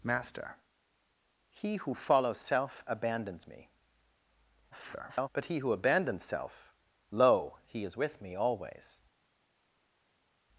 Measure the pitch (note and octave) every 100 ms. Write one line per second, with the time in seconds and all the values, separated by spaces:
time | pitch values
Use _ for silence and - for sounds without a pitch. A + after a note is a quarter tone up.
0 | A2+ B2 B2 - - - _ _ _ _
1 | _ _ _ _ _ - G#3 G#3+ - B2
2 | - C#3 B2 G#2+ - C3 C3+ - - A2
3 | A#2 A2+ G2+ F2 - B1 - _ _ _
4 | _ _ _ _ _ _ _ - - -
5 | - - C3+ - - D#3+ C3 G2+ A#2 E3+
6 | E3 F#2 - C#2 C2 - - _ _ _
7 | _ G#2+ B2+ G#2 - - _ A#2 G2 A2
8 | D3 - F#2+ F2+ A#2 A2+ E2 - - -
9 | _ _ _ _ _ _ _ _ _ _
10 | _ _ _ _ _